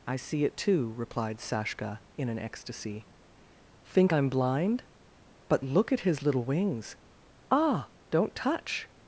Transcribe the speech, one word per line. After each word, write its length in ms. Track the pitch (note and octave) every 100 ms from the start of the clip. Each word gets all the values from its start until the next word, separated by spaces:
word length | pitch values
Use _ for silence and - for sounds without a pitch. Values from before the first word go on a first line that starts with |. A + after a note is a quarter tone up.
"I 100 | -
see 300 | B2+ - D3+
it 120 | D3 -
too," 360 | - F3+ A#2
replied 440 | A#2 A#2 - A2 A2
Sashka 600 | - A2 G#2+ - G#2+ G#2 - -
in 120 | B2+
an 100 | A2+
ecstasy. 680 | G#2+ - - - A2 G#2 - - - - - - - -
"Think 300 | - - F#3
I'm 180 | D#3 C#3
blind? 560 | C3 B2+ C#3 F#3 A#3+ - - - - - - -
But 140 | E3
look 300 | C3+ D3 A3+
at 80 | C4
his 220 | F#3 D3
little 220 | C#3+ C3+
wings! 520 | A#2+ D3+ G3+ A#2 - - - - - - -
Ah! 400 | C#4 D#4+ A3+ - - -
don't 240 | D#3 -
touch!" 540 | - B3+ E4 - - - -